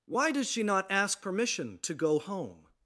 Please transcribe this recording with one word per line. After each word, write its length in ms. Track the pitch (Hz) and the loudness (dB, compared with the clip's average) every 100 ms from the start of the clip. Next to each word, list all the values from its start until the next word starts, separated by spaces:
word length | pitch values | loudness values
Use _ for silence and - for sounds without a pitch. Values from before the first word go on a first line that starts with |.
Why 260 | - 233 311 | -2 0 2
does 180 | 277 233 | 2 0
she 140 | 233 | 0
not 260 | 208 190 190 | 2 2 2
ask 320 | 196 202 - | 0 0 -2
permission 560 | 196 190 240 - 123 92 | -2 -2 -2 -2 -6 -8
to 100 | - | -8
go 240 | 147 156 151 | 0 2 2
home? 500 | 190 196 120 82 78 _ | 0 -6 -6 -12 -20 _